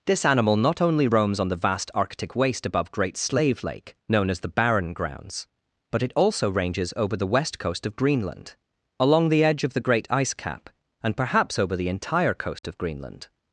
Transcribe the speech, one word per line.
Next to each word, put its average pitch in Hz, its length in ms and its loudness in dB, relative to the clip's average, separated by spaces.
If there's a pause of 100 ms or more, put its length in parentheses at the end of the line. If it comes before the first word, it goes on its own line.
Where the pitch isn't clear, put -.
This 190 180 0
animal 113 320 4
not 135 240 2
only 156 260 2
roams 104 360 4
on 92 80 0
the 90 140 -2
vast - 300 -2
Arctic - 440 -4
waste 131 280 -2
above - 280 -2
Great 92 240 -2
Slave - 480 0
Lake, 65 320 -10 (120)
known 98 220 2
as 90 100 -2
the 87 140 -8
Barren 107 380 2
Grounds, - 560 -8 (420)
but 117 140 0
it - 100 -6
also 175 340 2
ranges 90 480 -2
over 104 200 0
the 95 100 -2
west 127 320 -2
coast - 260 -4
of 107 120 -6
Greenland, 120 580 -2 (460)
along 156 280 4
the 156 140 4
edge 156 220 2
of 131 80 -2
the 127 80 0
great 117 280 2
ice 135 260 0
cap - 360 -10 (320)
and 113 140 0
perhaps 143 420 0
over 95 160 0
the 90 140 -2
entire 123 460 0
coast - 340 -8
of - 100 -12
Greenland. 69 500 -8 (240)